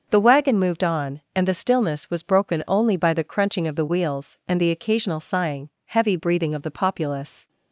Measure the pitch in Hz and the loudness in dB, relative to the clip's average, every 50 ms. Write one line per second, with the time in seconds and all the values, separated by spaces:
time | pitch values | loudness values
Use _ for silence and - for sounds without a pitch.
0 | _ _ - 208 202 233 254 294 285 277 233 196 185 180 175 - 185 170 165 156 | _ _ 2 4 6 6 6 6 4 2 2 2 2 0 0 0 -2 -2 0 -2
1 | 143 135 139 151 _ _ _ 185 185 185 180 - - - 247 254 226 170 151 147 | -4 -6 -8 -10 _ _ _ -2 0 0 -2 -2 0 2 2 2 2 0 -2 -4
2 | - _ 180 165 - - 190 190 202 _ 170 156 - - 196 208 233 233 196 160 | -4 _ -6 -6 -2 2 2 2 2 _ -4 -4 -2 0 0 2 2 2 2 2
3 | - 165 160 165 156 - - - 202 202 - 185 165 160 147 156 156 147 170 180 | 2 0 0 0 -4 -4 -2 -2 -2 0 0 -2 -4 -2 -2 -2 -2 0 0 0
4 | 175 151 139 139 139 - - _ _ - 180 180 175 170 165 - - 220 220 226 | 0 -2 -2 -4 -8 -10 -16 _ _ -2 0 2 2 0 0 -2 0 0 0 0
5 | - 202 160 156 - - - 180 180 156 143 139 139 - _ _ _ _ - 226 | 0 -2 -4 -4 -4 -4 -2 -2 -2 -2 -4 -6 -10 -14 _ _ _ _ 0 0
6 | 220 220 190 160 - 170 175 170 165 151 151 147 - 160 - - 185 185 - - | 2 2 0 0 0 0 0 0 0 -2 -4 -4 -6 -8 -4 -2 -2 -2 -2 -2
7 | 156 143 143 139 139 - - - - _ _ _ _ _ | -4 -4 -4 -6 -8 -10 -12 -16 -20 _ _ _ _ _